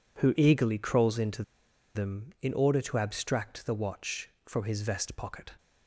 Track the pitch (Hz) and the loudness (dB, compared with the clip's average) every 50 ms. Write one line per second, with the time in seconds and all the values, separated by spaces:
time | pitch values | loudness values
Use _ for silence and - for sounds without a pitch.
0 | _ _ _ - - 135 - - 151 151 156 123 123 113 110 104 - - - 123 | _ _ _ 2 2 2 4 6 6 6 6 6 4 0 0 -2 -2 2 4 4
1 | 117 113 107 117 110 107 104 - 104 _ _ _ _ _ _ _ _ _ _ 107 | 4 4 2 0 -2 -2 -2 -6 -8 _ _ _ _ _ _ _ _ _ _ -4
2 | 101 98 98 101 110 147 - _ - 135 - - 135 143 139 139 - - - 120 | -4 -4 -4 -8 -10 -14 -14 _ -6 -4 0 2 2 4 4 2 -2 -2 -2 0
3 | 107 104 - - - - 135 113 104 - - - - - 113 107 107 98 92 - | 0 -2 -4 -8 -4 -2 -2 -2 -4 -8 -14 -10 -6 -6 -4 -2 -4 -6 -6 -8
4 | - - - - - _ _ _ _ - - 120 101 110 107 101 104 113 101 95 | -10 -8 -8 -8 -10 _ _ _ _ -6 -6 -4 -4 -2 -4 -4 -2 -4 -4 -4
5 | - - - - - 101 - - - - - _ _ _ _ _ _ | -6 -8 -8 -10 -10 -10 -10 -14 -16 -18 -20 _ _ _ _ _ _